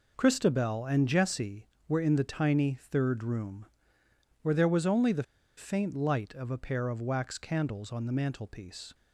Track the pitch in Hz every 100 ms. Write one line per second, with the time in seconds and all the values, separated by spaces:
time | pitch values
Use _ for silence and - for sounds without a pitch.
0 | _ - 262 262 185 131 117 110 131 139
1 | 131 165 185 - 107 101 - _ - 156
2 | 160 147 135 - 151 147 143 131 - 143
3 | 127 120 113 117 101 98 107 _ _ _
4 | _ _ _ _ 156 151 170 170 175 220
5 | 247 156 135 _ _ - - 196 202 139
6 | 147 135 104 135 123 127 - 127 123 117
7 | 117 131 127 - - 160 147 101 104 117
8 | 117 127 139 123 107 - 92 - - -
9 | _